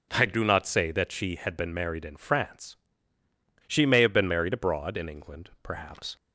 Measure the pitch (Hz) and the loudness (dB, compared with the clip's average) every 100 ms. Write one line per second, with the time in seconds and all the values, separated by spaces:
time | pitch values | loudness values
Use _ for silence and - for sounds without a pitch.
0 | _ - 123 113 107 95 - 107 82 85 | _ 0 2 2 4 4 4 -2 0 -2
1 | 90 - 95 82 - 85 85 85 85 82 | -2 -4 -6 -4 -8 -6 -6 -4 -4 -6
2 | 78 73 - 147 104 - - - _ _ | -10 -16 -2 -2 -2 -10 -20 -20 _ _
3 | _ _ _ _ _ _ _ - 143 123 | _ _ _ _ _ _ _ 0 6 6
4 | 117 101 92 85 85 117 92 76 76 104 | 6 4 2 0 0 -2 -2 -2 -4 -6
5 | 82 73 - 76 85 _ - 82 76 - | -8 -10 -14 -16 -16 _ -10 -10 -10 -14
6 | - - _ | -14 -14 _